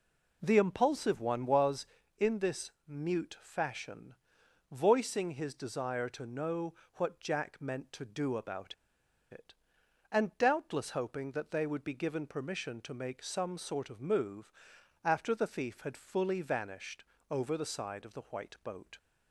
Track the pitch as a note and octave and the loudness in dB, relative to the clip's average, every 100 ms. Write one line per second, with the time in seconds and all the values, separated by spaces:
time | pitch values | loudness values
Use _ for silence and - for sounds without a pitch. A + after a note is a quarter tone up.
0 | _ _ _ _ E3+ G#3+ G3 - B3+ D4 | _ _ _ _ 6 6 6 4 4 4
1 | A#3+ C3+ A#2 A#2+ B2+ C#3 C#3 C#3 - _ | 0 0 0 0 6 6 6 2 -10 _
2 | _ _ G#3+ A3 F#3+ D#3 - _ - C#3+ | _ _ 2 4 0 -2 -10 _ -12 -4
3 | D#3+ F3+ - - - - D3+ A#2+ - G2+ | 0 0 -2 -12 -8 -2 -2 -2 -10 -12
4 | B2+ C3 _ _ _ _ _ C3 F3 B3+ | -16 -20 _ _ _ _ _ 4 6 6
5 | - G#3+ F3+ C3 D3 - C3 C#3+ B2+ B2 | 4 -2 -2 -2 -6 -4 -6 -4 -2 0
6 | B2 - A#2+ B2 D#3+ E3+ E3+ - - - | -2 -6 -8 -4 -2 -2 -4 -8 -20 -2
7 | F3 - - D3+ - - C3+ C3 - - | -2 -2 -2 0 0 -6 -6 -6 -6 -12
8 | B2 G#2 C#3+ A#2 G#2+ F#2+ G2 - _ _ | -10 -2 0 0 -2 -8 -10 -18 _ _
9 | _ _ _ - - - _ _ _ _ | _ _ _ -20 -20 -20 _ _ _ _
10 | _ G#3+ G#3+ _ A#3+ D#4 - D3+ - C#3+ | _ 2 2 _ 4 4 0 -2 0 -2
11 | A#2+ C#3 C3+ C#3 D3+ D#3+ D3+ D3 D3 B2+ | -2 -4 -4 -4 -2 -2 0 -2 -4 -4
12 | E3 D#3 D3 D3 C3+ F#3+ - A#2 - B2 | -2 -2 -6 -6 -6 -6 -6 -8 -10 -8
13 | B2+ B2+ - - F3+ F3+ - D3+ B2+ G#2+ | -8 -8 -6 -2 -2 -4 -4 -4 -4 -8
14 | C#3+ G#3 G#2+ G2+ - - - - - _ | 0 2 2 -6 -14 -20 -20 -20 -20 _
15 | E3+ D#3+ - A3+ G3+ - B2+ - D3 B2 | 0 0 0 0 0 -2 -4 -4 -10 -10
16 | - F#3+ F#3+ F#3+ C#3+ B2+ G2+ F#2+ - - | -4 0 0 0 0 -2 -2 -10 -12 -14
17 | - _ _ C#3+ B2 D#3 D3+ - G#2 G2+ | -18 _ _ -2 0 -2 -2 -4 -6 -6
18 | A2 C3+ - G2+ - - - F#2+ - - | -8 -12 -8 -8 -8 -10 -10 -10 -14 -20
19 | _ _ _ | _ _ _